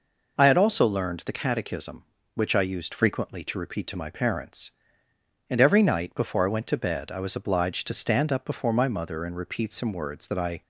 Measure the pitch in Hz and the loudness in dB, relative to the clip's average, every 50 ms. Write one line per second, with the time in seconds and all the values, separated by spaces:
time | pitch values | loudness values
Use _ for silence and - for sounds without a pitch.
0 | _ _ _ _ _ _ _ - 143 139 131 170 202 220 - - 131 110 98 98 | _ _ _ _ _ _ _ 6 6 6 8 6 4 4 4 4 2 2 2 0
1 | 92 87 87 85 - - - - - 135 120 120 101 - 107 80 - - 73 - | -2 -2 -4 -6 -8 -8 -8 -4 -2 -2 -2 -2 -4 -4 -4 -4 -4 -6 -8 -14
2 | _ _ _ _ _ _ _ 110 110 - - 104 95 95 95 90 82 - - - | _ _ _ _ _ _ _ -2 -2 2 2 2 2 0 -2 -4 -6 -6 0 2
3 | - 107 - - 110 _ - 90 82 - - 101 87 - - 104 95 - - 90 | 2 2 2 0 -8 _ -8 -10 -10 -6 -6 -6 -8 -4 -4 -6 -6 -4 -6 -6
4 | 80 76 - - 123 117 95 78 67 78 - - - - _ _ _ _ _ _ | -8 -8 -4 -2 0 0 0 -2 -6 -6 -6 -6 -6 -6 _ _ _ _ _ _
5 | _ _ _ _ _ _ _ _ _ _ 127 117 127 147 185 214 214 165 104 85 | _ _ _ _ _ _ _ _ _ _ 4 4 6 6 6 6 4 4 2 0
6 | 87 - _ - 117 - - 104 90 98 107 110 110 - 151 123 - 90 82 69 | -2 -4 _ -4 -4 0 2 2 2 2 2 -2 -2 -2 -4 -2 0 -2 -2 -2
7 | 69 - 85 95 95 95 - 101 - 104 92 90 87 92 87 - - - 95 - | -4 -6 -6 -4 -2 0 -2 -2 0 0 0 2 0 0 -2 -4 -4 0 0 2
8 | - - 107 117 147 151 139 131 _ - 123 - - 120 113 117 131 135 110 87 | 2 2 2 2 2 0 -2 -2 _ -6 -8 -2 -2 0 2 2 2 0 0 -4
9 | 85 - 82 80 85 85 87 90 90 _ - - 113 104 - - 127 113 95 87 | -4 -4 -6 -6 -6 -6 -6 -6 -8 _ -6 -6 -4 -2 -2 -2 -2 -2 -4 -4
10 | 78 71 73 - - - 98 92 87 87 85 80 _ | -6 -6 -6 -8 -6 -4 -4 -2 -2 -4 -4 -6 _